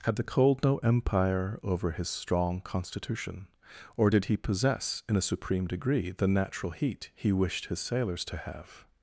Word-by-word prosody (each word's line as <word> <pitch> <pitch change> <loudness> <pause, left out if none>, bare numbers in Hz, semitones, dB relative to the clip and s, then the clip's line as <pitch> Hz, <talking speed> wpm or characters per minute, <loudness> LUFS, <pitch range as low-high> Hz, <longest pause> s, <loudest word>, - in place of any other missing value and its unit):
Had 115 - +2
the - - -1
cold 130 +1 +4
no 140 0 +4
empire 95 -4 +1
over 90 -3 -1
his 90 +1 -4
strong 90 0 0
constitution, 95 0 -6 0.5
or 105 -2 +5
did 105 -2 +4
he 105 - +1
possess 115 +7 0
in 105 - +3
a - - +3
supreme 95 0 -1
degree 90 +1 -1
the 95 0 +1
natural 95 -2 0
heat 80 - -4
he 100 - +1
wished 95 -2 0
his - - -4
sailors 120 -8 -1
to - - -7
have? - - -12
95 Hz, 175 wpm, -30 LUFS, 90-115 Hz, 0.5 s, or